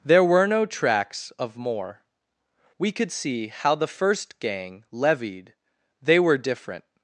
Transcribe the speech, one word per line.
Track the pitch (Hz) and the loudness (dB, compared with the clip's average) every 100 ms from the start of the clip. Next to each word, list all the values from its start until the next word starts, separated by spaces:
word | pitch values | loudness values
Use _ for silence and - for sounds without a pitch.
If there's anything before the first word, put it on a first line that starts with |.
There | 135 175 | 6 6
were | 175 180 196 | 6 4 4
no | 214 | 0
tracks | 220 - 131 107 101 - - - | -2 0 2 2 0 -10 -16 -8
of | 123 113 | -8 -6
more. | 123 110 92 107 _ _ _ _ _ _ _ _ | -6 -6 -8 -14 _ _ _ _ _ _ _ _
We | 202 | -4
could | - 220 | -2 -6
see | - 151 120 110 | -4 -6 -4 -6
how | - 143 | -2 0
the | 151 151 | 0 -2
first | - 190 208 - - | -2 -2 -2 -6 -8
gang | 113 98 92 95 _ | -6 -6 -10 -16 _
levied; | 117 143 147 110 92 92 _ _ _ _ _ | -2 0 0 -4 -10 -18 _ _ _ _ _
they | 131 170 | 2 4
were | 175 135 | 4 2
different. | 127 120 - 90 _ _ | 0 -6 -8 -14 _ _